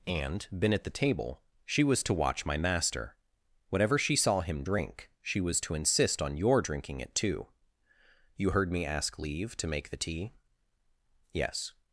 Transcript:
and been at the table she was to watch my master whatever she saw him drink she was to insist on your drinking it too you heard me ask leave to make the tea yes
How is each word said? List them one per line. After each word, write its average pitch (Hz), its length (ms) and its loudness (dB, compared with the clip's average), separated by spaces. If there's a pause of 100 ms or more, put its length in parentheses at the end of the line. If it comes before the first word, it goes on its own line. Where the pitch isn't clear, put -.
and 82 440 -2
been 104 220 2
at 98 100 0
the - 60 -8
table 76 520 -2 (240)
she - 180 2
was 139 200 4
to - 100 0
watch 73 320 0
my 73 120 0
master 80 580 -2 (540)
whatever 104 280 4
she 147 180 2
saw 104 260 4
him 78 220 -4
drink 90 500 -2 (100)
she - 200 -2
was 87 200 0
to - 140 -4
insist - 480 2
on 71 140 -2
your 113 240 4
drinking 69 400 -6
it - 140 -12
too - 320 0 (920)
you 95 140 2
heard 92 200 2
me 87 140 0
ask 73 340 -4
leave 78 380 -6
to - 100 -4
make 73 220 -4
the - 80 -8
tea 85 360 -6 (1000)
yes - 400 -4 (200)